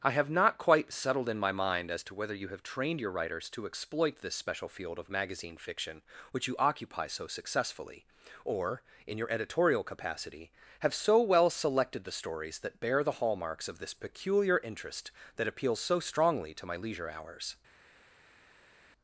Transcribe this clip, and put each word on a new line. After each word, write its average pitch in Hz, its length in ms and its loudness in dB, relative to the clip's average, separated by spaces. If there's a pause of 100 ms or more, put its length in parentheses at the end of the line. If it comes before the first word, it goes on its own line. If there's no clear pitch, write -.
I 135 80 4
have 143 200 2
not 185 260 4
quite - 340 6
settled 131 380 0
in 110 80 -2
my 98 140 2
mind 92 400 0
as 85 140 -4
to 95 100 -12
whether 104 180 -2
you 98 140 -6
have 92 160 -10
trained 151 360 -2
your 104 120 -2
writers 82 400 -4
to 104 160 -6
exploit - 500 0
this - 160 -6
special - 340 -4
field 85 300 -8
of 87 140 -10
magazine 92 460 -4
fiction, - 440 -8 (300)
which 127 160 -2
you 131 100 -2
occupy 127 480 0
so 80 220 -8
successfully, - 800 -4 (380)
or, 98 380 0 (240)
in 107 140 -6
your 113 100 -2
editorial 117 540 4
capacity, 80 680 -8 (280)
have 196 160 2
so 220 260 6
well 175 300 6
selected 131 520 0
the 92 80 -8
stories 80 480 -6
that - 200 -8
bear 131 240 2
the 139 140 0
hallmarks 90 500 -2
of 90 100 -8
this - 160 -10
peculiar 190 720 2
interest - 480 -8 (240)
that 110 120 0
appeals 117 320 2
so 180 200 0
strongly 147 560 2
to - 100 -10
my 87 120 -4
leisure 87 320 -4
hours. 80 480 -8 (1500)